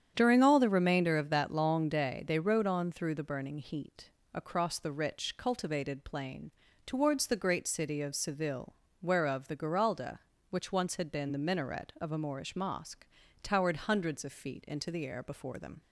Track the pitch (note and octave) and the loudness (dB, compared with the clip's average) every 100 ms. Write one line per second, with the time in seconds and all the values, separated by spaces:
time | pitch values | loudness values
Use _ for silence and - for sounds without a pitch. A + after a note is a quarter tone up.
0 | _ - A#3+ B3 C4+ D4 A#3+ F#3+ F3+ F3+ | _ 4 6 8 10 8 8 6 6 6
1 | E3+ D#3 D3 D3+ C#3+ D#3 D#3 D#3+ D#3 D3+ | 4 2 2 0 2 0 2 2 2 0
2 | C3+ B2 D3+ D#3+ F3+ A3 G3+ F3+ F3 - | 0 -4 -2 0 2 2 2 0 -2 -4
3 | E3 D#3 D3 C#3+ C3+ D3 - D#3 - - | -4 -4 -4 -6 -6 -8 -8 -8 -8 -16
4 | - _ _ D3 - F#3 E3+ - D#3+ C#3+ | -20 _ _ -12 -4 -2 -2 -4 -6 -2
5 | D3+ - - - B3 A#3+ E3+ D3+ C#3 C#3 | -4 -4 -8 -4 -4 -4 -2 -2 -4 -6
6 | - D3 C3+ C#3 D3+ _ _ _ - B3+ | -8 -8 -8 -10 -14 _ _ _ -6 2
7 | D4 C#4+ - G#3 F#3 F3 - - D3+ D3 | 2 2 0 0 2 0 0 -4 -2 -2
8 | C#3+ C#3+ - C#3+ D#3 C3 - _ _ _ | -2 -4 -4 -2 -4 -4 -8 _ _ _
9 | F#3+ F3+ D3+ C3+ C3+ D3+ D#3 F3+ A3 D3+ | 2 4 4 0 -4 -6 -2 2 2 0
10 | B2 - _ _ _ F3+ - F#3+ F3+ - | -6 -10 _ _ _ -4 0 0 0 -2
11 | D#3+ D3+ C#3+ C#3 D3+ F#3 C3 - - - | -4 -4 -4 -2 0 0 -2 -6 -10 -8
12 | E3 D#3 D3 C3+ - F3+ F#3+ B2+ D#3 - | -4 -4 -4 -6 -8 -6 -4 -6 -10 -18
13 | - _ - _ - G3+ F3+ D3+ - G#3+ | -20 _ -20 _ 0 2 2 0 0 0
14 | E3+ C#3+ C#3+ - C3+ - - D3 F3 E3 | 0 -4 -10 -10 -10 -10 -8 -6 -4 -6
15 | C3+ B2 B2+ - C3 - C2 - _ | -6 -8 -10 -10 -10 -10 -12 -14 _